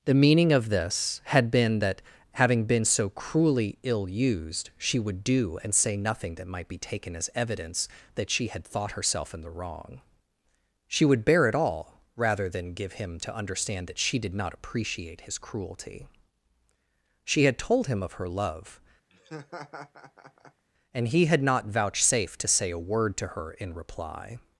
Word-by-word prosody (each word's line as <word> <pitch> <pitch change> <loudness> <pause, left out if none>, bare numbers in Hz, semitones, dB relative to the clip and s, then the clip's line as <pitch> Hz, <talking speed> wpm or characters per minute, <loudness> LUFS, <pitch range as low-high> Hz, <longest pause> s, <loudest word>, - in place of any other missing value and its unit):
The 140 - +4
meaning 155 +4 +7
of 125 -6 +4
this 90 -5 0
had 115 -4 +4
been 110 -3 +3
that 100 -2 -1 0.3
having 125 -3 +4
been 115 0 +2
so 110 -2 +4
cruelly 130 -2 0
ill 110 -7 -2
used 95 -6 -2
she - - 0
would 105 -5 -4
do 125 -7 0
and 105 -2 -1
say 105 +1 +5
nothing 100 -4 -4
that 95 0 -13
might 90 -2 -9
be - - -12
taken 85 - -9
as 85 +1 -3
evidence 105 -8 -3 0.3
that - - -4
she - - +1
had - - -11
thought - - -6
herself - - -1
in 80 - -11
the 85 +1 -14
wrong. 85 -6 -12 0.9
She 160 - +3
would 135 -6 +4
bear - - +6
it - - 0
all - - -2
rather 105 -5 0
than 90 0 -8
give 95 +1 -8
him 85 -7 -9
to 95 - -8
understand 95 -3 -4
that - - -12
she 135 - +2
did 105 -7 -6
not 100 0 -5
appreciate 90 -7 -7
his - - -6
cruelty. - - -11 1.2
She 150 - +3
had 135 -4 +4
told 240 +2 +1
him 100 - -3
of 90 -1 -8
her 90 - -8
love, 100 +4 -6 2.1
and 120 -1 -2
he 170 +7 +5
had 160 -3 +4
not 130 -5 +2
vouchsafed 105 -1 +2
to - - -3
say - - +5
a 85 - -7
word 100 +3 -2
to - - -3
her 80 - -10
in 90 -5 -11
reply. 85 +7 -12
105 Hz, 175 wpm, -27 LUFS, 90-120 Hz, 2.1 s, meaning